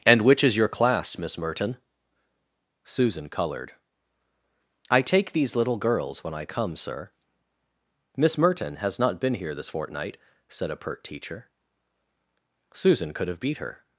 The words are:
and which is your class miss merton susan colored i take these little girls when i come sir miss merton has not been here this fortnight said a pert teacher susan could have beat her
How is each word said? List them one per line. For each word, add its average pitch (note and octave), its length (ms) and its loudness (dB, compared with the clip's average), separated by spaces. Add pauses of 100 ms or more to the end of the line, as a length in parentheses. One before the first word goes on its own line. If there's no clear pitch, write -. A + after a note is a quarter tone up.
and A#2 180 8
which C3+ 200 8
is A2+ 140 4
your A2 100 4
class A#2 500 0
miss E2 200 -6
merton E2+ 400 -4 (1040)
susan F2 460 -2
colored C#2 440 -4 (1160)
i B2+ 120 6
take F#3+ 300 2
these D3 240 0
little A#2 220 2
girls G2 460 -2
when D#2+ 100 -8
i D2+ 120 -8
come G2 300 -4
sir D2 360 -10 (1040)
miss D#3 200 2
merton D3+ 400 0
has G2 200 -4
not G#2 240 0
been B2+ 140 0
here E2 200 -6
this C#2+ 140 -8
fortnight D2+ 500 -8 (300)
said E2+ 220 -6
a D2+ 60 -6
pert - 280 -10
teacher E2 460 -12 (1200)
susan F2 400 2
could F2 160 -4
have F2 120 -6
beat C#3+ 180 -4
her - 260 -12 (160)